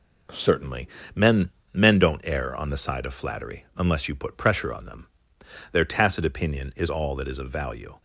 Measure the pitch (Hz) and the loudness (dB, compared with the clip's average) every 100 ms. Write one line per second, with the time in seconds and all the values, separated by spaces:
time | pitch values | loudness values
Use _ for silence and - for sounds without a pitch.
0 | _ _ - - - 78 69 62 65 - | _ _ -16 0 2 2 -2 -8 -10 -16
1 | - - 110 110 90 _ _ 92 110 101 | -10 4 6 6 2 _ _ 4 6 8
2 | 87 73 78 71 65 65 76 69 - 65 | 6 2 -4 -4 -4 -6 -4 -2 -2 -4
3 | 65 67 67 - - - _ - 90 78 | -6 -8 -8 -8 -10 -14 _ -2 0 2
4 | - 71 - - 110 101 67 53 55 - | -2 -6 -8 0 2 2 -4 -8 -12 -16
5 | - _ _ _ - - - 87 80 - | -20 _ _ _ -20 -20 -2 0 2 4
6 | 104 - 80 - 82 69 69 - 85 76 | 2 2 -2 -2 -4 -4 -8 -4 -4 -2
7 | 76 67 67 65 65 76 67 55 50 - | -4 -4 -6 -8 -8 -6 -8 -10 -14 -18